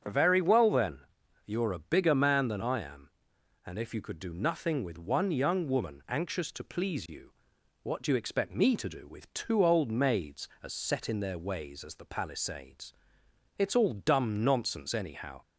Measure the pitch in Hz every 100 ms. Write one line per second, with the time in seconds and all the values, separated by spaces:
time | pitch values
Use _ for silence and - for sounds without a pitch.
0 | - 113 170 185 170 226 226 139 95 67
1 | - _ _ _ - 110 117 87 - 180
2 | 170 139 143 139 127 104 117 127 73 71
3 | 69 _ _ _ _ _ - 92 113 110
4 | 95 82 90 85 131 170 170 151 90 82
5 | 82 135 196 143 143 185 151 131 85 71
6 | - 131 170 - 165 - - - 196 147
7 | - 71 67 _ _ _ _ _ 117 156
8 | - 123 - - 101 98 240 247 95 71
9 | 71 80 - - - 226 170 170 127 113
10 | 139 110 76 69 - - - - - 143
11 | - 107 98 87 90 90 73 71 78 -
12 | - - 92 69 - 76 67 65 - _
13 | _ _ _ _ _ - 196 247 202 104
14 | - 139 120 104 117 131 - 73 69 110
15 | 90 71 76 67 _